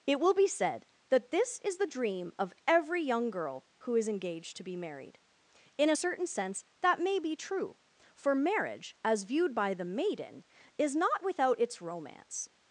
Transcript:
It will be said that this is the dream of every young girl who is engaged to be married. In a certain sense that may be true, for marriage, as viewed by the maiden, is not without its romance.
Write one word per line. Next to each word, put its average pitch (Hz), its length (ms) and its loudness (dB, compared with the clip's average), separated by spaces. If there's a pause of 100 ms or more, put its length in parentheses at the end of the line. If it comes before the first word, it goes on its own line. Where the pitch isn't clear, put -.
It 277 120 4
will 349 140 6
be 392 140 6
said 160 380 -2 (240)
that 247 220 4
this 440 320 0
is 381 140 -2
the 392 100 0
dream 196 520 -4
of 190 140 -2 (140)
every 330 340 4
young 240 280 0
girl 156 360 -6 (140)
who 247 160 -2
is 220 120 2
engaged 180 500 -6
to 196 60 -14
be 180 120 -8
married. 156 440 -10 (580)
In 294 120 4
a 311 80 4
certain 349 320 -2
sense - 380 -6 (160)
that 359 200 4
may 381 180 2
be 311 160 -2
true, - 420 -6 (380)
for 277 200 0
marriage, 269 720 0
as 214 200 2
viewed 277 300 0
by 202 200 0
the 180 100 -6
maiden, 196 600 -4 (320)
is 294 200 2
not 359 280 2
without 269 360 2
its 240 220 -2
romance. - 680 -10 (220)